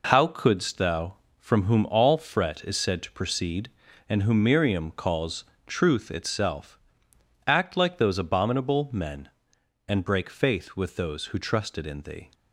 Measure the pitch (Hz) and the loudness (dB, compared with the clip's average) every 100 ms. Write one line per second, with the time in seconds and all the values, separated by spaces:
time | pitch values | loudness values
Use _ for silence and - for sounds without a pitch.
0 | - 131 165 - 127 95 - - 92 82 | 4 4 4 2 2 2 -2 -2 -2 -2
1 | 90 - _ _ - 110 95 113 - 107 | -6 -12 _ _ 0 0 4 2 2 4
2 | 127 156 - - 82 78 - - - 90 | 4 4 0 -2 -2 -4 -8 -4 -2 -2
3 | - - 95 - 87 85 123 _ _ - | -6 -8 -6 -4 -4 -4 -8 _ _ -20
4 | _ 107 101 110 110 151 147 92 80 - | _ 0 2 4 4 4 2 0 -4 -4
5 | 92 80 82 - - _ - - 175 120 | -2 -2 -4 -8 -14 _ -14 0 2 2
6 | - 82 - - 98 73 - _ _ _ | -2 -8 -6 -2 -2 -2 -12 _ _ _
7 | _ _ _ _ - 156 185 180 175 180 | _ _ _ _ 0 0 0 0 0 2
8 | 107 92 85 92 107 127 131 143 143 113 | 0 0 0 0 0 -2 0 -2 -2 -6
9 | 78 71 69 _ _ _ _ _ - 101 | -6 -8 -14 _ _ _ _ _ -2 -2
10 | 92 98 - - 139 98 - - 92 - | 0 -2 -2 -2 0 0 -6 -6 -6 -4
11 | 85 76 - 98 - 110 104 - 76 73 | -6 -6 -6 -6 -2 -4 -4 -10 -10 -10
12 | 76 78 - _ _ | -12 -16 -16 _ _